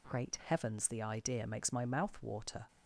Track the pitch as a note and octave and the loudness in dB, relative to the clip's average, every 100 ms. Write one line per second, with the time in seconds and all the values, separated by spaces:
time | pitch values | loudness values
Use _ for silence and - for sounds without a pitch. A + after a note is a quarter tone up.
0 | - B2 B2 - - E3 A2+ G#2+ - A2+ | 0 -2 0 -4 2 2 2 2 0 2
1 | A2 A2 A#2+ B2 A2 G#2+ - B2 A#2+ C3 | -2 0 0 0 0 0 0 2 2 2
2 | G#3 - A#2 G#2 - - A2 - | 0 -2 -4 -4 -4 -8 -12 -18